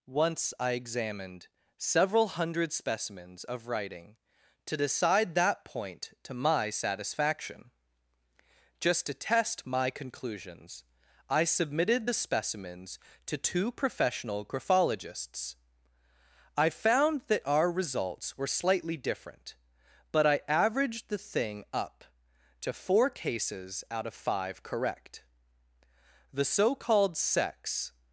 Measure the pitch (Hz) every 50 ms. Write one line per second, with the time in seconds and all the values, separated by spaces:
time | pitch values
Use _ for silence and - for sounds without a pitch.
0 | _ - 131 143 156 170 165 - - - - - 123 127 123 123 123 117 113 123
1 | 113 110 104 101 95 92 90 90 - _ _ _ _ _ _ _ - - - 165
2 | 180 190 196 226 226 190 - 160 165 165 165 170 170 156 - - - 131 113 110
3 | - - 101 92 87 90 90 92 - - 123 120 113 120 120 107 101 95 95 85
4 | 85 90 110 _ _ _ _ _ _ _ _ _ _ - 156 139 143 - - -
5 | 185 165 185 214 220 185 151 175 175 196 - - _ - - 127 104 95 87 -
6 | - - - _ _ - 131 123 131 156 160 131 110 107 - - - 104 98 98
7 | 98 - - - 147 151 151 - - - 82 - - 123 _ _ _ _ _ _
8 | _ _ _ _ _ _ _ _ _ _ _ _ _ _ _ _ - 175 170 -
9 | - - 139 _ - - 226 233 220 - - - - 127 127 127 131 131 - -
10 | 82 80 - - - 120 107 95 - 92 85 85 85 87 - - _ _ _ _
11 | _ _ _ _ _ _ 131 151 170 160 - - 165 147 143 156 175 185 233 247
12 | 220 247 233 - - - 131 113 - - - 104 95 90 87 90 92 - - -
13 | _ - - _ _ - 151 139 - - - 175 196 233 - - - 254 - -
14 | 151 123 - - - 117 101 104 107 - - 131 - - 185 185 180 139 113 92
15 | 85 82 - - - - - - - - - _ _ _ _ _ _ _ _ _
16 | _ _ _ _ _ _ _ _ _ _ _ - 156 160 - - - 220 233 262
17 | 294 320 320 269 - - 214 - - 135 143 151 165 180 170 180 180 143 131 120
18 | 95 92 80 - - - - - 135 131 - - - 180 196 180 - 165 165 143
19 | - 127 107 - - - - _ _ - - _ _ _ _ _ _ _ _ _
20 | _ _ - 156 151 151 147 - - - 151 160 190 220 214 262 277 254 226 226
21 | - _ 208 190 - - - 151 117 107 104 104 - _ - 123 101 - _ _
22 | - _ _ _ _ _ _ _ _ _ _ _ - 131 120 - - - 185 214
23 | 247 269 - - - 156 120 110 - - 107 95 92 95 95 - - _ 113 113
24 | 110 113 - - - 123 107 98 92 92 95 - _ - - 117 127 117 - -
25 | _ - - - _ _ _ _ _ _ _ _ _ _ _ _ _ _ _ _
26 | _ _ _ _ _ _ - 135 139 - - - 202 233 277 - - - 226 208
27 | 202 190 165 - - 156 - 170 113 85 - _ - - - - - - _ _
28 | _ _